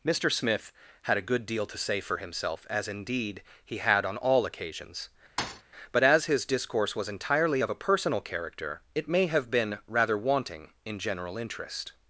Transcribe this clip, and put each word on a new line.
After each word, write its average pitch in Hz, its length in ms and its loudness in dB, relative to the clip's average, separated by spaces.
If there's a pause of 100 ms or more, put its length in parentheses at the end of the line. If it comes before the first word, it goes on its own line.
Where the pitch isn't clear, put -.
Mister 160 280 2
Smith 113 400 0 (320)
had 104 140 2
a 95 100 -4
good 123 180 2
deal 107 220 -2
to - 100 -12
say 101 240 -2
for 92 160 -4
himself, 87 540 -6
as 104 160 -2
indeed 104 560 -4 (200)
he - 140 -8
had 101 260 4
on 98 140 -4
all 127 300 4
occasions; - 640 -10 (800)
but 120 140 4
as 151 220 6
his 143 180 2
discourse 120 500 0
was 101 140 -4
entirely 143 540 0
of 110 100 0
a 101 60 -2
personal 170 440 0
character, 82 600 -8 (120)
it 156 140 -2
may 180 200 2
have 143 220 0
been 110 380 0
rather 110 300 2
wanting 110 540 -2 (120)
in 107 140 -8
general 92 400 -4
interest. - 560 -10 (160)